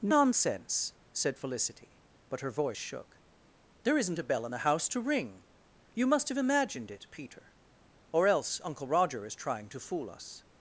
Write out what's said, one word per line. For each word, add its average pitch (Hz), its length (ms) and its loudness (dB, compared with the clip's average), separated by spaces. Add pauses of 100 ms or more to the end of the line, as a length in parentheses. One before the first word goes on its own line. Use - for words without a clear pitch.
"Nonsense!" 269 920 2 (200)
said - 240 0
Felicity, - 640 -6 (280)
but 131 120 -4
her 135 100 -4
voice 123 260 -2
shook. - 460 -12 (640)
"There 302 140 4
isn't 180 220 0
a 160 40 -6
bell 120 220 0
in 120 80 -6
the 123 80 -6
house 156 300 2
to 247 120 -4
ring. 196 420 -2 (520)
You 247 120 2
must 277 220 2
have 262 80 -2
imagined 269 540 0
it, - 200 -14
Peter. - 440 -16 (560)
Or 175 160 6
else 170 360 2
Uncle 143 240 -6
Roger 139 380 2
is 107 100 -10
trying 107 340 -6
to 135 100 -12
fool 131 320 -6
us." - 340 -16 (160)